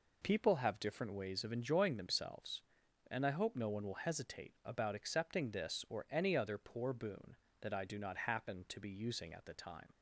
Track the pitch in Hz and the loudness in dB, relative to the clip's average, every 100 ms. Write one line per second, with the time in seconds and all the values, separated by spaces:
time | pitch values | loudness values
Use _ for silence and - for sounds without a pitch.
0 | _ _ - 214 220 160 120 104 104 - | _ _ 2 6 8 6 4 2 -2 0
1 | 113 98 95 95 110 117 117 165 196 113 | -4 -2 -2 -2 -2 -2 4 4 6 2
2 | 90 - - - - - _ _ _ _ | 0 0 0 -8 -8 -10 _ _ _ _
3 | - 123 139 147 220 127 110 104 101 95 | -4 2 2 2 0 2 0 2 -2 -2
4 | - 151 123 - - _ - 123 110 101 | -2 -2 -4 -8 -12 _ -6 -2 0 -2
5 | - 160 165 190 127 101 - - - 113 | 0 0 0 -2 0 -2 -2 -4 -4 -6
6 | - 147 196 156 107 104 - 120 123 120 | -2 0 4 4 2 -4 -6 -2 -2 -2
7 | 110 95 - - _ _ 107 101 95 104 | -4 -6 -12 -18 _ _ -4 -2 -2 -2
8 | 101 92 - 113 - 92 92 - 101 98 | -2 -2 0 0 -2 -8 -8 -8 -8 -4
9 | 113 120 85 82 - - 92 82 - _ | -4 -4 -6 -10 -12 -10 -10 -12 -14 _